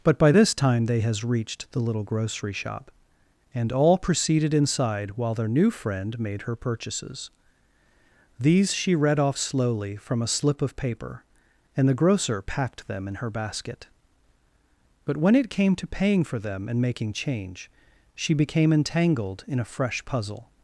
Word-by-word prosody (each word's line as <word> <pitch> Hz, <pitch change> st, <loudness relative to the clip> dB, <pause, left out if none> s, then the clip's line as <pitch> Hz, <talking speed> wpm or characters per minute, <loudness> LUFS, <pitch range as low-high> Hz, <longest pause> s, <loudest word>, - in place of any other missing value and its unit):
But 160 Hz, -3 st, +5 dB
by 155 Hz, -2 st, +7 dB
this 210 Hz, +7 st, +7 dB
time 120 Hz, -5 st, +2 dB
they 120 Hz, 0 st, +1 dB
has 110 Hz, 0 st, -2 dB
reached 120 Hz, -2 st, -4 dB
the 135 Hz, -, -3 dB
little 115 Hz, -2 st, -2 dB
grocery 110 Hz, -1 st, -4 dB
shop, -, -, -8 dB, 0.6 s
and 115 Hz, -1 st, -2 dB
all 155 Hz, +8 st, +6 dB
proceeded 155 Hz, -3 st, +1 dB
inside 125 Hz, -9 st, +1 dB
while 115 Hz, -2 st, -2 dB
their 110 Hz, -1 st, -3 dB
new 165 Hz, -, +4 dB
friend 110 Hz, -, -6 dB
made 100 Hz, -3 st, -6 dB
her 120 Hz, +1 st, -6 dB
purchases. 115 Hz, -1 st, -7 dB, 1.1 s
These 180 Hz, +9 st, +4 dB
she 185 Hz, -3 st, +1 dB
read 150 Hz, -1 st, +3 dB
off 140 Hz, -2 st, +2 dB
slowly 115 Hz, -6 st, -2 dB
from 115 Hz, +3 st, -3 dB
a 115 Hz, -, -3 dB
slip 145 Hz, +4 st, +1 dB
of 135 Hz, -, -3 dB
paper, 110 Hz, -, -7 dB, 0.5 s
and 135 Hz, -1 st, +4 dB
the 135 Hz, -, +4 dB
grocer 155 Hz, -, +2 dB
packed 135 Hz, +5 st, -6 dB
them 95 Hz, +1 st, -7 dB
in 100 Hz, -, -8 dB
her 115 Hz, +2 st, -6 dB
basket. 110 Hz, -4 st, -8 dB, 1.2 s
But 145 Hz, 0 st, -3 dB
when 190 Hz, +10 st, +6 dB
it 275 Hz, -5 st, +3 dB
came 195 Hz, -2 st, +2 dB
to 175 Hz, -, -9 dB
paying 190 Hz, -1 st, +2 dB
for 125 Hz, -, -6 dB
them 100 Hz, 0 st, -8 dB
and 120 Hz, 0 st, -1 dB
making 120 Hz, -3 st, -2 dB
change, 100 Hz, -, -6 dB, 0.5 s
she 165 Hz, -, 0 dB
became 155 Hz, +1 st, +3 dB
entangled 150 Hz, -, +1 dB
in 130 Hz, -4 st, -2 dB
a 115 Hz, -, -3 dB
fresh 125 Hz, +2 st, -4 dB
puzzle. 115 Hz, -2 st, -6 dB
125 Hz, 170 wpm, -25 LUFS, 110-150 Hz, 1.2 s, by